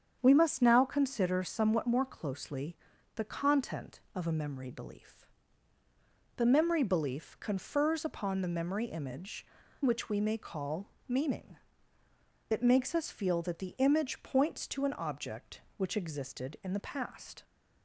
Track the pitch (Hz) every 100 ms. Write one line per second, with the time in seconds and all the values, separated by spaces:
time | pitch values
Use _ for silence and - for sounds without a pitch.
0 | _ _ 254 277 330 - 247 240 262 285
1 | 269 - 180 185 185 - 214 220 - 240
2 | 262 - 151 127 - 135 151 - _ _
3 | _ - 220 - 277 294 - 135 - -
4 | _ - 170 160 147 135 131 135 127 -
5 | - - _ _ _ _ _ _ _ _
6 | _ _ _ - 240 277 339 339 214 175
7 | 147 135 - - - 202 - 285 302 320
8 | 285 - 196 190 185 170 170 202 233 165
9 | 139 127 190 - - - _ _ 254 233
10 | - 208 214 220 - 156 143 165 202 _
11 | - 254 311 135 - - _ _ _ _
12 | _ _ _ _ _ 220 240 262 254 339
13 | - - 190 170 170 165 190 - 269 302
14 | 311 - - 254 302 - - 269 277 -
15 | 165 139 127 110 _ - - - 190 214
16 | 165 147 131 - 135 - 180 196 - 277
17 | 247 - - - _ _ _ _